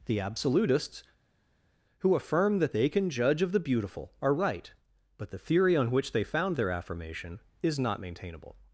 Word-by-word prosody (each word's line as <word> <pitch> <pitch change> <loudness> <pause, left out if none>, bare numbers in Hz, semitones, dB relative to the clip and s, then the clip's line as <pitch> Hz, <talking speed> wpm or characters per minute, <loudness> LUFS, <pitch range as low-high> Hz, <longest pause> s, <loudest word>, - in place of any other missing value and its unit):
The 110 -4 -1
absolutists, 100 +3 0 1.0
who 190 0 +4
affirm 195 +6 +2
that 155 -5 +1
they 110 +6 +2
can 190 +3 0
judge 145 +4 +1
of 190 -1 +1
the 210 - +3
beautiful, 120 - -3
are - - +3
right; - - -2 0.5
but - - -10
the - - -11
theory 180 +2 +3
on 125 -5 +1
which 135 +1 0
they 110 -3 +1
found 170 - -1
their - - 0
affirmation 85 +1 -8 0.2
is 165 -4 0
not 115 -5 -1
maintainable. 85 -4 -13
130 Hz, 170 wpm, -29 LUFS, -, 1.0 s, who